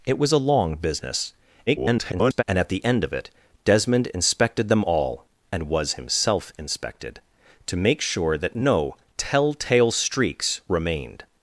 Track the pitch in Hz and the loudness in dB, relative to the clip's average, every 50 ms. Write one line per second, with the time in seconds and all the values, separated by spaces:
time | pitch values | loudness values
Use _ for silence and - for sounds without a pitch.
0 | - - 135 135 147 143 160 143 131 139 143 127 95 80 78 78 82 80 73 - | 0 -2 0 0 2 2 2 2 4 2 2 2 2 0 -2 -2 -2 -4 -4 -4
1 | - 65 62 - - - _ _ _ _ _ _ _ - 151 - 131 117 117 113 | -6 -6 -6 -6 -8 -8 _ _ _ _ _ _ _ 0 0 2 2 0 0 0
2 | - - - 92 110 131 - - - - 95 92 87 - 95 95 - 120 123 113 | 0 -4 0 2 2 2 2 0 -2 0 2 0 0 0 -2 -2 0 0 0 0
3 | - - 71 65 - - _ _ _ _ _ _ _ - 101 107 - 123 123 123 | 0 -2 -4 -8 -8 -12 _ _ _ _ _ _ _ 4 4 4 4 2 2 2
4 | 123 - - 87 - - - - 120 117 - - 113 104 110 104 98 90 85 78 | 2 0 -4 -2 -2 -2 2 2 0 2 2 -2 0 2 2 2 2 2 0 0
5 | 71 64 60 - - _ _ _ _ _ - 87 78 73 80 78 76 73 - - | 0 -2 -4 -8 -14 _ _ _ _ _ -6 -6 -4 -2 -2 -2 -2 -2 -6 -8
6 | 64 60 - - - 113 104 87 - - - - 76 71 - - - 58 - _ | -6 -4 -2 0 2 2 0 0 -2 -8 -16 -14 -8 -8 -8 -8 -8 -12 -12 _
7 | - 57 - - _ _ _ _ _ - - _ _ - - 90 92 113 151 - | -14 -14 -14 -16 _ _ _ _ _ -20 -20 _ _ -6 -4 2 2 2 2 2
8 | - - - 104 85 80 80 76 82 87 - 117 123 143 117 82 73 67 - _ | -2 -4 -2 0 0 0 0 0 -2 -4 -2 0 2 2 2 2 0 -2 -6 _
9 | _ _ _ - - - - 143 143 147 147 _ - - 127 123 120 117 113 - | _ _ _ -8 -6 0 2 2 2 2 -2 _ -2 2 4 4 4 4 2 -2
10 | - - - 135 123 87 67 - - - - - _ - 92 85 82 85 80 73 | -4 -2 0 0 -2 -2 -2 -4 -4 -6 -6 -6 _ -2 -2 0 0 -2 -2 -4
11 | 64 57 - - - _ _ _ | -6 -10 -14 -18 -20 _ _ _